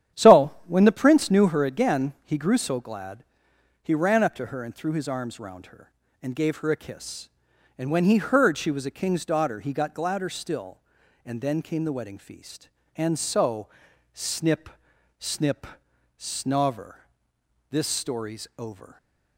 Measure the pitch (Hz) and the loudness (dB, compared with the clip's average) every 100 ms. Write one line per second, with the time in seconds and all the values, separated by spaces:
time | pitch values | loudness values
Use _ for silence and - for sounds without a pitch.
0 | _ - 220 170 143 - - 175 208 - | _ 8 10 10 8 -8 -2 4 4 6
1 | 269 311 - 190 202 151 139 131 247 143 | 6 6 4 4 4 2 -2 0 0 0
2 | 135 - _ 151 156 240 - 127 117 104 | -4 -8 _ -4 0 0 -2 -6 -6 -12
3 | 95 107 _ _ _ _ _ _ - 156 | -12 -16 _ _ _ _ _ _ -4 0
4 | 180 220 196 - 117 135 117 - 156 160 | 2 2 2 -2 -8 -8 -10 -8 -4 -4
5 | 143 131 123 - 101 92 - 90 - _ | -4 -6 -8 -10 -14 -14 -20 -20 -20 _
6 | _ _ 135 127 156 151 156 151 - 95 | _ _ -10 -2 -2 -2 -4 -4 -6 -14
7 | - - - _ _ _ _ - 131 170 | -14 -16 -18 _ _ _ _ -10 -2 2
8 | 175 220 - 262 240 151 170 139 135 - | 4 2 2 2 2 2 -4 -4 -8 -6
9 | 190 175 - 156 156 107 127 139 151 147 | -2 -2 -2 -2 -2 -4 -6 -4 -6 -4
10 | 170 196 185 - - 143 95 - _ _ | -6 -6 -8 -10 -8 -8 -8 -18 _ _
11 | _ _ - 117 139 156 - 160 160 131 | _ _ -12 -6 -4 -4 -4 -6 -4 -6
12 | 101 98 - 92 - - _ _ _ - | -10 -14 -20 -20 -20 -20 _ _ _ -4
13 | 160 156 - 208 147 110 101 - - _ | -2 -2 -2 0 0 -2 -12 -20 -20 _
14 | _ - - - 165 156 - _ _ _ | _ -12 -8 -2 0 0 -4 _ _ _
15 | _ _ - - 147 135 - - _ _ | _ _ -10 -2 -2 -2 -10 -20 _ _
16 | _ _ - - 131 139 139 110 - - | _ _ -12 -8 -2 0 0 -4 -18 -20
17 | _ _ _ _ _ _ _ 143 151 - | _ _ _ _ _ _ _ -4 -2 -4
18 | - 117 110 110 - - 113 101 110 - | -4 -6 -8 -12 -16 -12 -14 -14 -20 -20
19 | _ _ _ | _ _ _